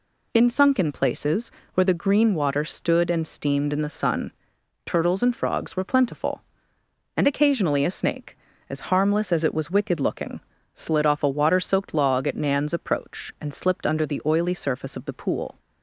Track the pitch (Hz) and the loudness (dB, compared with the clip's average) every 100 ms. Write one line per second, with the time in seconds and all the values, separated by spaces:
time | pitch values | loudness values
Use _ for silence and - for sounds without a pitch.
0 | _ _ _ 226 240 - 285 269 160 - | _ _ _ 2 2 4 4 4 -2 0
1 | 131 151 147 185 - - _ - 180 170 | 0 0 0 0 -4 -16 _ 0 2 2
2 | 196 202 226 175 143 143 156 - - 170 | 2 4 4 2 0 0 -4 -4 0 2
3 | 175 170 160 - 147 143 147 147 151 - | 2 0 -2 -2 0 0 0 -2 -4 -2
4 | 131 82 71 _ _ _ _ _ - 170 | -2 -2 -6 _ _ _ _ _ -2 0
5 | 170 190 247 240 127 78 160 - 185 262 | 2 2 0 0 -2 -2 -4 -6 0 2
6 | 247 - - - _ _ _ _ _ _ | 2 -2 -6 -6 _ _ _ _ _ _
7 | _ - 220 - 294 254 175 143 147 - | _ 0 0 2 2 2 0 2 0 0
8 | 151 - - - _ _ _ 139 - 185 | -4 -4 -16 -20 _ _ _ -12 0 2
9 | 202 202 208 165 156 156 151 190 - 165 | 2 0 0 0 0 -2 0 -2 0 0
10 | 123 - - - _ _ _ - - 156 | 0 -2 -8 -8 _ _ _ -12 -2 2
11 | 151 147 143 139 151 180 - 190 - 156 | 2 2 0 0 2 0 0 -2 0 0
12 | 139 131 139 - 147 139 147 165 - - | 2 2 0 -2 -2 0 0 -4 -2 -4
13 | - - - _ 151 - 185 185 - 156 | -2 -14 -14 _ -8 -2 -2 0 -2 0
14 | 151 143 151 160 175 180 143 127 - 131 | -2 -2 0 0 0 -2 -4 -4 -4 -6
15 | 135 - - 131 71 - _ _ | -8 -6 -4 -2 -4 -10 _ _